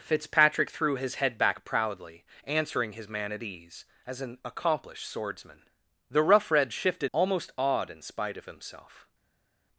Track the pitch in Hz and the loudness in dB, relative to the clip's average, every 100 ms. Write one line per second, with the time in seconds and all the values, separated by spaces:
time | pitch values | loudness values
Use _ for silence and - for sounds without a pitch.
0 | - 151 - - 151 - 151 - 151 131 | 0 -2 2 6 6 4 -2 0 0 0
1 | 131 - 135 113 110 95 - 120 113 92 | -4 0 -2 2 2 2 -2 0 0 -4
2 | 85 82 _ - - 156 151 135 113 104 | -10 -16 _ -16 -4 -2 -2 -2 -4 -6
3 | 104 107 104 104 110 87 85 - - _ | -8 -6 -6 -6 -8 -12 -16 -20 -20 _
4 | - 127 131 127 123 - 135 123 - - | -12 -8 -8 -8 -12 -2 0 0 -4 -14
5 | - 117 107 98 - 76 _ _ _ _ | -8 -6 -4 -6 -14 -20 _ _ _ _
6 | _ 139 156 208 - 151 131 - 185 - | _ 2 6 6 6 2 2 0 -2 0
7 | 135 151 190 190 - - 139 127 90 80 | -2 2 2 0 -2 -2 2 2 -2 -8
8 | - - 104 95 87 80 - 76 - - | -10 -4 -4 -4 -12 -14 -14 -16 -18 -20
9 | - _ _ _ _ _ _ | -20 _ _ _ _ _ _